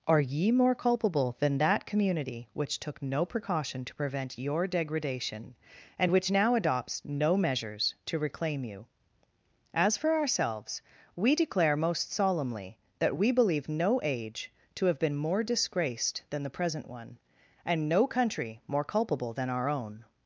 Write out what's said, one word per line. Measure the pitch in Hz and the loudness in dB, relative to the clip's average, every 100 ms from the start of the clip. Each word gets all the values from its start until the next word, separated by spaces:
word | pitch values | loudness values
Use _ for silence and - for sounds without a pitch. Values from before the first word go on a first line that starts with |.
| - | 4
are | 156 | 2
ye | 131 143 202 | 2 0 2
more | 247 254 | 4 4
culpable | 247 240 240 202 156 127 - | 2 0 2 2 2 0 0
than | 147 139 | 0 2
that | 156 214 | 2 0
community | - 208 196 170 131 117 120 | 0 0 0 0 -4 -8 -10
which | - 143 - | -6 -4 -4
took | - - | -8 -6
no | 135 135 | -4 -2
precaution | 180 226 - 165 143 135 | -2 -4 -2 -2 -2 -8
to | 127 | -10
prevent | - 143 135 131 - | -6 -4 -4 -6 -6
your | 135 156 185 | -4 -2 0
degradation, | 175 156 156 143 127 - 110 127 123 - - - - | -2 -2 -2 -4 -4 -6 -8 -14 -18 -20 -20 -20 -2
and | 180 | 2
which | 185 185 | 2 4
now | 196 220 | 2 4
adopts | 247 165 127 - - | 2 2 0 -4 -10
no | 143 143 151 196 | -6 0 2 4
measures | 170 127 110 107 - - - | 2 0 -4 -4 -4 -4 -6
to | 160 | -2
reclaim | 147 - 160 143 | -2 -2 -2 -2
you? | 120 98 117 _ _ _ _ _ _ _ _ | -4 -8 -14 _ _ _ _ _ _ _ _
As | - 190 - | 2 2 2
for | 311 | 2
ourselves, | 320 285 - 131 110 - - _ - - - | 2 0 0 0 -2 -8 -12 _ -20 -16 0
we | 226 | 2
declare | 302 320 190 160 147 | 4 2 2 4 4
most | 165 165 - | 2 0 -4
solemnly | - 196 175 131 110 95 - _ _ | 0 0 2 -2 -4 -8 -14 _ _
that | 160 | 0
we | 147 220 | 2 2
believe | 247 220 151 - | 4 4 2 0
no | 156 175 247 | 0 2 2
age | 151 123 110 110 - _ _ | 0 -2 -4 -10 -14 _ _
to | - | 0
have | 185 151 | 2 2
been | 156 | 0
more | 143 156 196 | 0 0 0
disgraced | 226 240 - 185 151 117 - - _ | 0 -2 0 0 -2 -2 -6 -6 _
than | 147 | -6
the | 143 | -6
present | - 175 151 - | -2 -4 -4 -10
one, | 120 113 117 _ _ _ _ | -12 -14 -18 _ _ _ _
and | - 165 151 | -2 0 4
no | 170 | 4
country | 269 247 240 - 113 113 - | 4 2 0 0 -6 -8 -4
more | 139 | -4
culpable | 147 208 226 139 120 | 0 0 0 -2 -2
than | 117 127 | -2 -2
our | 127 131 | 0 0
own. | 143 107 107 - _ | -2 -4 -10 -18 _